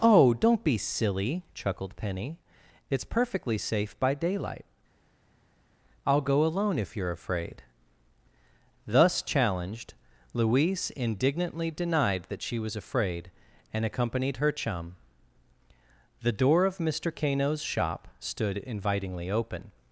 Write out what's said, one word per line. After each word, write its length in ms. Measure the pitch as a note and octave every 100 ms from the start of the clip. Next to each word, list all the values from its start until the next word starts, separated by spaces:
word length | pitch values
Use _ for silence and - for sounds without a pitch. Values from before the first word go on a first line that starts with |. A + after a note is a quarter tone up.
"Oh, 300 | A3+ G#3 C3
don't 300 | A#2 A3+ A#3
be 160 | D#3 A2+
silly," 640 | - - G#2+ F#2+ G#2 F3 -
chuckled 420 | - G2+ F2+ F#2+
Penny. 440 | - G#2 F#2 A#2+ E3 _ _ - _ _
"It's 140 | C3+
perfectly 560 | - A3+ B3 G3 - A2
safe 400 | - G#2+ G#2 -
by 160 | B2+
daylight. 500 | C#3+ E3+ G3 G#2 F#2+ - _ _ _ _ _ _ _ _ _ _ _ _ _
I'll 160 | C#3 C#3+
go 240 | C#3 C#3
alone 320 | D#3+ E3+ G#3 D3+
if 180 | G2
you're 160 | G#2 F2+
afraid." 520 | E2+ - F2 E2+ - - _ _ _ _ _ _ _ _ _ _ _
Thus 380 | - A2+ E3 -
challenged, 720 | - D3 A#2 F#2 F2+ A2+ - - _ _ _
Louise 580 | A#2+ A2+ B2+ E3 F#3+ -
indignantly 800 | - A#2 G2+ B2+ D3 F3 E3 E3
denied 540 | D#3 F3 E3 A2 F#2+
that 180 | - G2+
she 160 | - A#2
was 160 | A2
afraid, 560 | G#2+ - B2+ G2 E2+ E2+ - - - _
and 120 | A2
accompanied 520 | A2 - A#2+ B2+ C3 B2+
her 140 | D3+
chum. 460 | D3 A2+ F2 E2+ F2+ - _ _ _ _ _ _ _ _ _ _ _
The 100 | A#2
door 320 | G#2+ C3 E3
of 160 | F#3+ F3+
Mister 320 | D#3+ - E3+
Kano's 520 | - D3 C#3 C#3 D3+
shop 440 | - - E2 F2 - -
stood 400 | - - G#2+ G2
invitingly 720 | - G#2+ G2+ G2+ F#2 F2+ F2
open. 400 | G#2+ A2+ F2 G2+ - _